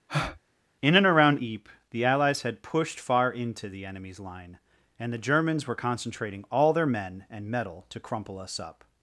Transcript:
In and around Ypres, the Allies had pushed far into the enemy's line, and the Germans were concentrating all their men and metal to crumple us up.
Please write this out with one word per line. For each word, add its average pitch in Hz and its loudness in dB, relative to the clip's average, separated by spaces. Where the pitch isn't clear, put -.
In 151 6
and 196 8
around 151 6
Ypres, 110 -10
the 117 0
Allies 143 2
had 113 -6
pushed - -2
far 127 2
into 117 -6
the 95 -10
enemy's 95 -12
line, 90 -14
and 120 -4
the 117 -4
Germans 147 2
were 117 -4
concentrating 113 -6
all 147 6
their 160 2
men 95 -4
and 107 -10
metal 98 -6
to 117 -14
crumple 101 -8
us 95 -10
up. 82 -14